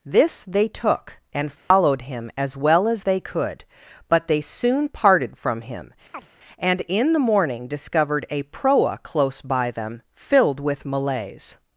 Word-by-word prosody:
This 280 - +3
they 200 +3 +1
took 220 0 -2
and 145 +1 -4
followed 145 -4 +3
him 120 -3 -9
as 140 0 -4
well 160 +8 +4
as 230 -3 0
they 190 -1 0
could, - - -6 0.4
but 165 0 +2
they 155 -2 +2
soon 250 - +1
parted 195 -9 +3
from 115 0 -4
him, 115 - -12 0.7
and 180 0 0
in 235 - +2
the 300 -5 +2
morning 160 - +1
discovered 150 +1 0
a 145 -1 -2
proa 265 - +1
close 135 -3 -2
by 130 -2 -1
them 115 0 -8
filled 255 - +2
with 145 0 -4
Malays. 135 -6 -3
150 Hz, 155 wpm, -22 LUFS, 135-200 Hz, 0.7 s, well